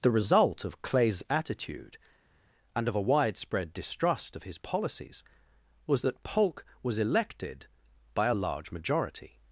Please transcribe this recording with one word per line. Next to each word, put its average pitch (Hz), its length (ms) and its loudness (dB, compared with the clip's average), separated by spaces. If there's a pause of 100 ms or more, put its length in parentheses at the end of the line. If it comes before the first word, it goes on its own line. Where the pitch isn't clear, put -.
The 127 100 6
result 110 540 4
of - 160 -8
Clay's 113 480 2
attitude, - 680 -4 (760)
and 117 140 0
of 104 60 -2
a 104 60 2
widespread 107 760 0
distrust - 600 -2
of - 100 -12
his 92 120 -10
policies, - 680 -6 (640)
was 143 180 2
that 131 200 -2
Polk - 420 0 (200)
was 113 160 0
elected 104 680 -2 (480)
by 107 140 2
a 120 80 2
large 82 360 -2
majority. 92 680 -4 (120)